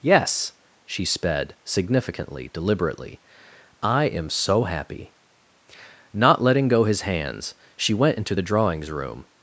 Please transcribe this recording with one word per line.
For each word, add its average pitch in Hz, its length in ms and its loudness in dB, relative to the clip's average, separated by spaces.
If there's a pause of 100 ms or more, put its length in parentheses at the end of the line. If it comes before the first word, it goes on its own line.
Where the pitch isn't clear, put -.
"Yes!" - 520 2 (320)
she - 200 -6
sped 76 580 -2
significantly, 90 880 -4
deliberately. 87 720 -2 (600)
"I 123 240 2
am 82 240 -4
so 104 340 0
happy!" - 500 -8 (1000)
Not 120 300 4
letting 131 260 4
go 117 160 4
his 107 180 2
hands, 71 540 -4 (220)
she - 160 0
went 131 240 2
into 104 180 -4
the 92 100 0
drawings 90 480 0
room. 65 360 -8 (160)